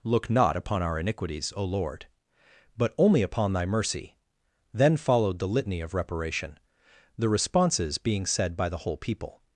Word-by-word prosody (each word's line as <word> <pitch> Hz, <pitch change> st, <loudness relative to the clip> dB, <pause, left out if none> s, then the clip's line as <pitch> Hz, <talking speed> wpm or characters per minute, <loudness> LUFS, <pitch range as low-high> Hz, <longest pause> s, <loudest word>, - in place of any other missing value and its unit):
Look 115 Hz, +1 st, 0 dB
not 125 Hz, +2 st, +4 dB
upon 105 Hz, -5 st, -3 dB
our 85 Hz, -2 st, -2 dB
iniquities, 90 Hz, -5 st, -4 dB
O 100 Hz, -, -4 dB
Lord! 95 Hz, 0 st, -4 dB, 0.7 s
but 120 Hz, -2 st, 0 dB
only 205 Hz, +1 st, +7 dB
upon 105 Hz, -4 st, -1 dB
Thy 90 Hz, -1 st, -1 dB
mercy." 105 Hz, +3 st, -2 dB, 0.6 s
Then 150 Hz, +4 st, +5 dB
followed 110 Hz, -10 st, +2 dB
the 95 Hz, -, -2 dB
Litany 100 Hz, -5 st, -1 dB
of 80 Hz, +2 st, -10 dB
Reparation, 85 Hz, -3 st, -4 dB, 0.6 s
the 115 Hz, 0 st, +1 dB
responses 105 Hz, -, +2 dB
being 105 Hz, -4 st, -2 dB
said 85 Hz, -1 st, 0 dB
by 90 Hz, -2 st, 0 dB
the 90 Hz, -, -6 dB
whole -, -, -5 dB
people. -, -, -8 dB
100 Hz, 165 wpm, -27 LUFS, 90-115 Hz, 0.7 s, only